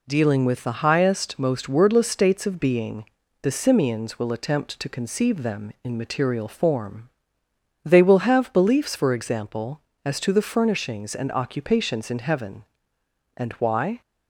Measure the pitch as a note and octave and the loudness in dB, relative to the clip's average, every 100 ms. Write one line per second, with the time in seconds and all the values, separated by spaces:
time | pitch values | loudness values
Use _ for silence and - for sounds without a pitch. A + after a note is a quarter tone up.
0 | - D3 D3+ C#3 B2+ B2 B2+ A2 D3+ E3 | -2 0 2 2 2 -2 -4 0 2 4
1 | F#3 G3 - - C3 B2+ - C#3 G#3 A#3 | 2 0 -6 -4 -4 -4 -2 2 4 4
2 | A3+ - F#3 F#3+ G#3 F3+ C3+ A#2+ A2 G#2+ | 0 0 2 2 -4 -2 -2 -2 -4 -10
3 | - _ _ _ C#3+ - C4 B3 C3 A2 | -14 _ _ _ -4 0 2 4 2 -2
4 | A2+ - A#2+ A#2 - D3 - - C3+ - | -6 -6 -4 -4 -2 -4 -4 -12 -10 -8
5 | A#2+ - A#3+ G3 A#2+ G#2 G#2 - B2+ A#2 | -8 -2 -2 0 -4 -6 -12 -10 -6 -6
6 | A2+ - C3+ A#2+ G#2+ - E3+ C3+ G2+ G#2 | -6 -2 -2 -2 -6 0 0 0 -6 -14
7 | A#2 _ _ _ _ _ _ _ D3+ F3+ | -20 _ _ _ _ _ _ _ 6 6
8 | F3+ F#3+ G3+ C4 B3 F#3 F#3+ C4+ D4 - | 8 6 6 2 2 2 4 2 -2 -2
9 | C#3 A#2+ - A2+ G2+ A2 A2+ D3+ _ _ | 0 0 -2 -6 -4 -6 -8 -10 _ _
10 | C#3+ C#3 - G3 - A#3 A3+ F#3+ - G#2+ | -8 -2 2 2 2 0 0 0 -6 -8
11 | G#2 - C3+ - A#2+ - - A#3 - A2+ | -10 -6 -4 -4 -4 -8 0 0 0 -6
12 | - A#2+ A#2+ D3+ G#2 G#2 - _ _ _ | -4 -6 -2 -4 -4 -14 -20 _ _ _
13 | _ _ _ - A#2+ - A#2 A2 D#3 A#3+ | _ _ _ -10 -8 -2 0 0 -2 -6
14 | _ _ | _ _